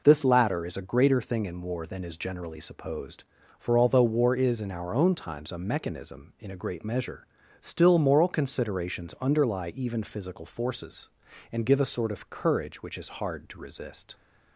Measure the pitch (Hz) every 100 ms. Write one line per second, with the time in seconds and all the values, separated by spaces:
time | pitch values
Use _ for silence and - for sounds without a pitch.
0 | - 151 131 123 110 87 85 98 92 120
1 | 139 131 - 117 98 87 90 87 80 92
2 | 87 78 95 90 85 80 - 78 90 78
3 | 69 - _ _ _ _ - 120 120 131
4 | 120 113 123 123 131 113 101 87 87 110
5 | 180 175 - 76 78 85 92 147 120 73
6 | 67 67 80 _ 98 92 104 90 107 123
7 | - 73 _ _ _ _ - - 175 175
8 | 143 143 180 - 139 - 110 95 87 -
9 | 87 - 131 151 131 95 87 120 123 113
10 | 101 107 92 - 82 - 123 120 71 -
11 | - _ _ - - 113 113 135 139 -
12 | 110 104 - - 170 123 76 - - -
13 | - - 98 80 80 85 71 71 73 -
14 | - - _ _ _